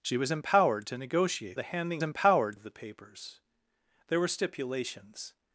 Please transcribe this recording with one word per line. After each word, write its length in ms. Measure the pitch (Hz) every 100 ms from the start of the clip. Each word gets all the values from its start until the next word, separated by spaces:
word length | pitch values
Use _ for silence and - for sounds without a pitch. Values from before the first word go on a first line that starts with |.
She 160 | - 123
was 140 | 135
empowered 540 | 156 - 196 170 107 107
to 100 | 123
negotiate 640 | 131 165 185 - 101
the 80 | 107
handing 400 | - 175 170 165
empowered 540 | 156 - 202 180 107
of 100 | 104
the 80 | 104
papers. 720 | - 110 104 101 107 - - _ _ _ _ _ _ _
There 120 | 165
were 80 | 175
stipulations. 1040 | - 180 - 127 131 120 - 98 - - _ _